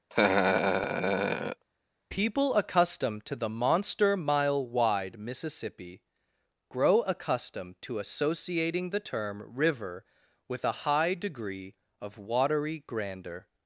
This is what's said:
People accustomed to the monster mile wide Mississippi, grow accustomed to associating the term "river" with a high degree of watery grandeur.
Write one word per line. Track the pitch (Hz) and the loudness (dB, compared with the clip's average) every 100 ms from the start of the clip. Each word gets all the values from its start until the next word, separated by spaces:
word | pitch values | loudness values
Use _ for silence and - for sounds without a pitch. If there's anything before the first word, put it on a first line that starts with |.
| _ - 101 98 92 95 98 95 98 95 92 95 98 - - - _ _ _ _ _ | _ 2 4 6 4 4 2 2 0 0 0 0 0 -2 -4 -8 _ _ _ _ _
People | - 214 277 277 220 | -2 0 2 2 2
accustomed | - 180 175 - 123 107 | 4 4 4 2 -2 -2
to | - | -8
the | 127 110 | -4 -4
monster | 113 123 170 202 - 202 196 | 0 2 2 0 2 2 2
mile | 147 143 143 143 123 | 0 2 2 0 0
wide | 120 117 101 95 101 | 2 2 2 -2 -8
Mississippi, | 110 127 165 - 107 - 87 92 _ _ _ _ _ _ _ | -8 -6 -4 -4 -6 -8 -14 -14 _ _ _ _ _ _ _
grow | 127 143 214 | 2 4 4
accustomed | 190 180 - 127 - 104 90 - | 2 -4 0 -2 -2 -8 -10 -12
to | - 113 | -6 -6
associating | 101 - 147 165 - 170 165 175 180 | -4 0 0 0 -2 -2 -2 -2 -4
the | 202 | -4
term | - 117 104 104 107 120 | -4 -4 -4 -8 -10 2
"river" | 160 131 98 90 _ _ _ _ _ | 2 2 -6 -8 _ _ _ _ _
with | 123 | -2
a | 120 - | -2 0
high | 151 147 170 | 0 2 2
degree | 185 202 123 104 95 95 _ _ _ | 0 -4 -6 -6 -6 -10 _ _ _
of | 104 107 | -12 -10
watery | 101 120 139 151 151 160 | -2 2 4 2 -2 -6
grandeur. | - 117 101 95 90 87 - _ | -6 -4 -4 -6 -8 -10 -14 _